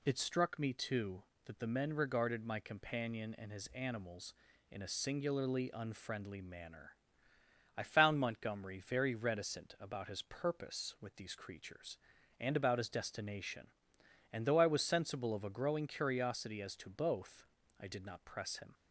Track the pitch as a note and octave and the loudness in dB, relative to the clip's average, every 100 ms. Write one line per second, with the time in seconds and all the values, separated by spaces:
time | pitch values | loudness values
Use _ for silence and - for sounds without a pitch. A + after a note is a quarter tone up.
0 | - B2+ - E3+ F3 - C#3+ B2+ - B2+ | 2 2 0 4 2 4 0 0 0 2
1 | G2+ F#2 - _ - A2 A2+ B2 D3 D3+ | 2 -4 -12 _ -14 -4 0 2 0 0
2 | C#3 B2+ A#2 A#2 A2+ G#2+ - G#2 - A#2+ | 2 4 2 0 -2 -4 -4 -10 -4 -4
3 | A#2 A2+ A2 A2 G#2+ G#2 - B2+ C3 A2+ | -2 -2 -4 -6 -8 -8 -8 -4 -4 -4
4 | F#2 F2 - - - _ _ G2 F#2+ - | -6 -10 -14 -16 -20 _ _ -10 -6 -2
5 | C3+ C#3+ C#3+ C#3 C3 B2+ B2+ A2+ A2+ G#2+ | 0 0 2 2 2 2 0 -2 -4 -4
6 | - G#2+ G2+ G2 F#2 F2 E2 D#2+ C#2+ - | -4 -4 -4 -6 -8 -10 -10 -12 -18 -20
7 | _ _ _ - _ _ _ - G#2+ D#3 | _ _ _ -20 _ _ _ -8 4 8
8 | D#3 D3 B2 A2 A2+ G2+ F#2+ F#2+ - B2+ | 8 8 2 0 -4 -2 -4 -8 0 2
9 | C3+ A2+ A#2 G#2+ - - - - G2 G2+ | 2 2 0 0 -2 -6 -10 -14 -8 -6
10 | F#2+ G2 - - F3 - - - - - | -4 -8 -8 -2 -2 -2 -8 -6 -8 -8
11 | G#2 - F#2 - - D#2+ - - - - | -14 -12 -10 -10 -10 -12 -12 -14 -14 -16
12 | - - _ _ A#2+ D3+ C3+ B2 A2+ A#2+ | -20 -20 _ _ 0 4 4 4 2 -2
13 | - - G#2 G2+ - - - _ _ _ | -2 -4 -4 -4 -6 -8 -14 _ _ _
14 | - - _ A2+ A#2 D#3 E3 D3 - E3+ | -20 -20 _ 0 6 8 8 6 4 2
15 | D#3+ C#3 A#2+ G#2+ G2+ G#2 C#3 D#3 D3 - | 2 0 0 0 -2 0 0 0 -2 0
16 | C#3+ B2+ B2 A#2 A2+ G#2+ G2 - F#2+ G2 | 0 2 0 -2 -4 -4 -6 -8 -12 0
17 | E3 G#2+ F2+ - - _ _ _ G2 G2+ | 2 2 -2 -18 -20 _ _ _ -8 -8
18 | F#2+ F2 - - F#2+ - - - _ | -8 -10 -8 -6 -6 -6 -10 -18 _